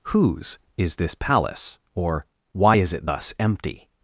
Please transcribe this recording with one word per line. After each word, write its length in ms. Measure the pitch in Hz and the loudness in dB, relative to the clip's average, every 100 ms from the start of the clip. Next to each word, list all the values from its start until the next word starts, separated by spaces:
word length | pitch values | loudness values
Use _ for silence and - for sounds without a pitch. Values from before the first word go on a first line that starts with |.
Whose 560 | - 214 139 71 - - _ - | 0 2 2 2 -4 -6 _ -4
is 180 | 87 | -2
this 200 | - 85 | 0 -2
palace, 640 | - - 131 67 - - - _ | -2 0 0 0 -4 -8 -10 _
or 300 | - 85 80 - _ _ | -4 -2 -2 -6 _ _
why 240 | 95 104 | 2 4
is 180 | 110 87 | 4 2
it 160 | 80 | -2
thus 280 | - 71 - - | -4 -4 -4 -2
empty?" 500 | 110 104 - - _ _ | -2 0 -6 -10 _ _